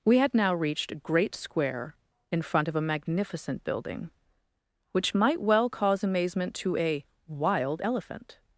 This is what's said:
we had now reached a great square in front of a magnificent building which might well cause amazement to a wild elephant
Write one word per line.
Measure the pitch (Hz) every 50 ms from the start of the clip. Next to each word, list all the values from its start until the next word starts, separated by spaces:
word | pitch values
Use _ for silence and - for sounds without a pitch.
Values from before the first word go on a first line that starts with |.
| _
we | 214 240
had | 254 269 277 -
now | 226 208 190 180
reached | 170 165 151 151 - - -
a | -
great | 151 _ - 160 165 196 - -
square | - - - - 165 143 131 127 123 123 160 - _ _ _ _ _ _ _
in | - 165
front | 160 - - 160 151
of | 165 151
a | 156
magnificent | 156 160 156 151 - - 160 185 202 - - 160 - - - - _
building | - - - - - 87 - - 160 _ _ _ _ _ _ _ _ _ _ _ _ _ _ _ _
which | - 185 185 - -
might | 196 208 247 330 -
well | 208 208 214 214 240 247
cause | - - 208 196 196 190 -
amazement | 196 185 180 175 180 - 185 180 185 -
to | - - 190 175
a | - 165 160 156 143 - _ _ _ _
wild | - 156 139 147 185 202 151 127 135 156 165 -
elephant | 220 254 220 - - - - - - - _ _ _ _